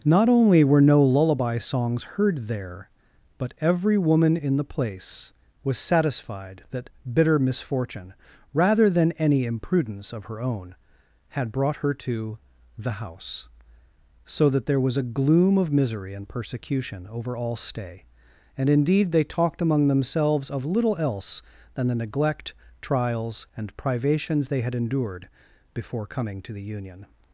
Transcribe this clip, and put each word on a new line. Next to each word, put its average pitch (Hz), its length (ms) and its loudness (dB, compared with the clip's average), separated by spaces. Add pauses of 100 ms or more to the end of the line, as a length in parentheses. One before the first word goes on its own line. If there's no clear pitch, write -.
Not 180 260 6
only 220 340 6
were 143 180 6
no 147 220 8
lullaby 131 560 2
songs 120 440 -2
heard 175 440 -2
there, 98 420 -8 (480)
but 127 240 -6
every 180 380 2
woman 160 360 4
in 139 220 0
the 143 60 0
place - 680 -6 (320)
was 135 140 -2
satisfied 101 960 -2
that 123 180 -8 (220)
bitter 156 260 4
misfortune, 127 800 -4 (360)
rather 208 380 4
than 170 240 2
any 143 320 2
imprudence 113 680 -4
of 107 140 -10
her 110 160 -10
own, 101 320 -6 (560)
had 123 220 -6
brought 139 260 -2
her 143 160 -2
to" 110 460 -6 (400)
the 110 140 -4
house," 95 540 -12 (800)
so - 220 0
that 131 200 0
there 139 120 0
was 127 160 0
a 139 60 0
gloom 151 560 2
of 170 140 0
misery 113 420 0
and 101 160 -12
persecution 120 800 -8
over 117 280 -8
all; 117 220 -4
stay 90 460 -12 (520)
and, 135 140 0
indeed, 165 420 4
they 160 120 4
talked 170 360 -2
among 151 280 2
themselves 139 600 0
of 139 140 -4
little 214 320 0
else 123 460 -6 (320)
than 127 140 -2
the 123 80 0
neglect, 135 580 -4 (260)
trials, 117 680 -4 (100)
and 107 180 -8
privations 139 720 -2
they 135 140 -2
had 120 120 -4
endured 117 540 -4 (460)
before 113 320 -8
coming 104 360 -6
to 113 120 -14
the 101 80 -10
Union. 101 440 -12 (280)